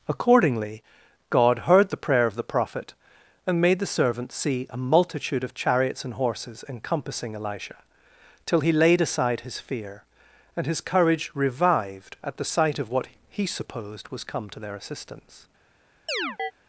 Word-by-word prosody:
Accordingly 115 - +3 0.5
God 120 0 +5
heard 190 - +6
the - - -4
prayer 125 -6 +3
of 110 - -6
the 120 - -4
prophet, - - -3 0.5
and 175 -2 +2
made 180 +1 +5
the 200 - -2
servant 125 - -1
see 130 -3 -2
a 125 - -10
multitude 150 -1 +1
of 125 - -6
chariots 130 +1 0
and 125 -4 -8
horses 120 -2 -4
encompassing 125 -2 -5
Elisha, 105 -2 -8 0.7
till 170 - +3
he 165 +2 +2
laid 165 +3 +6
aside 125 -7 +1
his 125 0 -9
fear, 105 -6 -9 0.5
and - - -3
his 165 0 -1
courage 165 -3 +2
revived 135 - 0
at - - -7
the - - -4
sight 155 -2 +1
of 125 -5 -5
what 130 0 -1 0.2
he 205 - -3
supposed 105 - -8
was - - -9
come 105 - -7
to - - -13
their 105 -1 -9
assistance. 100 - -13
130 Hz, 155 wpm, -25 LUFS, 115-165 Hz, 0.7 s, heard